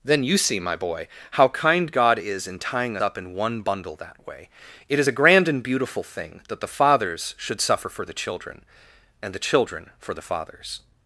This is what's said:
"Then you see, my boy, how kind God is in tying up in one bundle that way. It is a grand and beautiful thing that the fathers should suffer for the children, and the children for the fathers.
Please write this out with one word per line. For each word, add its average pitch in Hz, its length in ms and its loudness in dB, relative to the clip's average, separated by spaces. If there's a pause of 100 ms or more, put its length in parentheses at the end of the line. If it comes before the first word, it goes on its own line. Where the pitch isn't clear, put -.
"Then 143 200 2
you 175 160 2
see, 104 200 0
my 87 160 -2
boy, 82 320 -6 (240)
how 135 180 6
kind 165 420 0
God 120 260 4
is 98 300 -6
in 92 100 -10
tying 120 420 -4
up 104 180 0
in 92 160 -12
one 110 280 -4
bundle 95 340 -4
that - 300 -18
way. - 240 -16 (380)
It 143 120 2
is 139 100 4
a 123 100 0
grand 175 300 8
and 135 160 -2
beautiful 127 400 -4
thing 85 460 -12
that 107 100 -8
the - 80 -6
fathers 117 720 2
should - 240 -6
suffer 101 280 0
for - 160 -8
the 82 80 -14
children, - 520 -10 (560)
and 98 120 -8
the 95 140 -6
children 98 520 0
for - 140 -10
the 82 80 -10
fathers. - 600 -8 (240)